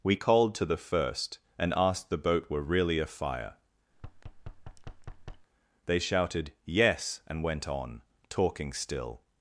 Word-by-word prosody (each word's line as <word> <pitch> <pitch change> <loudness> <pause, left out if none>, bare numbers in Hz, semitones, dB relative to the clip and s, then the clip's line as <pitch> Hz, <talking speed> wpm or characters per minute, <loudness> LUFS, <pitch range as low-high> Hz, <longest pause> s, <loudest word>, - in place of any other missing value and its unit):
We 95 +1 +4
called 115 +1 +5
to - - 0
the - - 0
first, - - -2 0.2
and 85 +1 0
asked 95 0 +2
the 85 - 0
boat 85 +2 +1
were 75 - -1
really 85 +1 +2
afire; 80 - -5 2.3
they 85 - +3
shouted, 85 -3 0
"Yes," - - +3
and 80 +2 -6
went 80 -3 -2
on, 70 -3 -7 0.3
talking 70 -3 -1
still. - - -6
85 Hz, 130 wpm, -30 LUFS, 75-95 Hz, 2.3 s, called